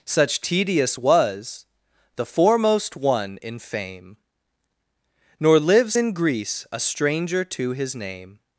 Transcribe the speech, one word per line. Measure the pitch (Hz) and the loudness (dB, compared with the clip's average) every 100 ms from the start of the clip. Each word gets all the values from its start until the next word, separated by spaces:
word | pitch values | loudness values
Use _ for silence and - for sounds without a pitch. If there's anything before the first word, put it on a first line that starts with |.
Such | - - 143 - | -2 0 0 0
Tydeus | - 175 196 170 127 - | -2 -2 0 0 0 0
was, | 123 170 117 98 113 - _ _ _ _ _ - | 4 4 4 -4 -12 -18 _ _ _ _ _ -8
the | 117 | -4
foremost | - 185 233 220 214 - - | 2 4 4 2 2 -2 -2
one | 139 120 98 98 | 0 0 -2 -10
in | 113 117 | -12 -12
fame! | - 110 95 92 92 107 _ _ _ _ _ _ _ _ _ _ _ _ | -8 -8 -8 -14 -20 -20 _ _ _ _ _ _ _ _ _ _ _ _
Nor | 156 160 | 4 6
lives | 151 214 233 | 6 4 4
in | 240 233 | -2 -2
Greece | 170 165 117 104 - - | 0 0 0 -6 -10 -10
a | 113 | -8
stranger | - - 147 156 170 180 | -8 -2 0 0 -2 -4
to | 185 - 127 | -6 -6 -6
his | 127 135 | -4 -6
name. | 131 98 92 92 101 _ | -8 -10 -10 -16 -20 _